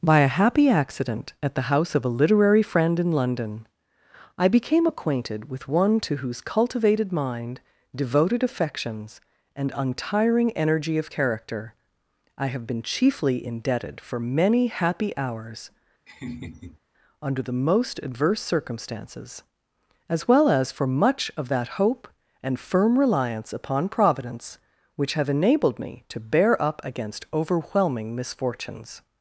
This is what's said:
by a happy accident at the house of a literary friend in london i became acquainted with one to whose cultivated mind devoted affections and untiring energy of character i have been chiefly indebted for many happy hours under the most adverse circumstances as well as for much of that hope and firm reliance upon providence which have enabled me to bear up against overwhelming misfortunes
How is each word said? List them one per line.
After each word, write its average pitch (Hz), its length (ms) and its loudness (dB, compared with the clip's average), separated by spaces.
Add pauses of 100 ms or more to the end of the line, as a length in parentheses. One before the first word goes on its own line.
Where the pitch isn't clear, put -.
by 156 180 8
a 139 220 4
happy 285 240 4
accident 135 640 0 (100)
at 139 100 -2
the 123 200 -4
house 156 200 2
of 131 100 2
a 120 120 0
literary 208 480 6
friend 170 360 2
in 175 120 0
london 123 560 -2 (680)
i 185 120 2
became 240 400 4
acquainted 117 640 -2
with 131 160 -10
one 190 320 4
to - 160 -2
whose 135 260 -6
cultivated 214 720 0
mind 123 500 -4 (340)
devoted 147 460 2
affections 120 800 -4 (340)
and 139 200 -2
untiring 214 760 0
energy 156 440 0
of 151 140 -4
character 117 640 -4 (640)
i 135 100 -4
have 123 180 -6
been 117 160 -4
chiefly 139 640 0
indebted 117 540 -4
for - 220 -8
many 185 480 2
happy 180 480 -2
hours 113 540 -8 (1500)
under 135 220 -4
the 123 180 -4
most 185 380 0
adverse 143 420 -2
circumstances 117 1000 -8 (680)
as 165 180 -2
well 277 220 6
as 131 240 2
for 139 140 -2
much 143 500 0
of 131 120 -6
that 123 280 -4
hope 220 320 -2 (340)
and 131 160 -2
firm 226 400 2
reliance 131 540 0
upon 143 380 -2
providence 127 680 0 (380)
which 143 180 -2
have 143 160 0
enabled 160 500 2
me - 300 -12
to - 100 -10
bear 156 420 2
up 151 220 -2
against 117 520 -8
overwhelming 156 800 -2
misfortunes - 880 -8 (180)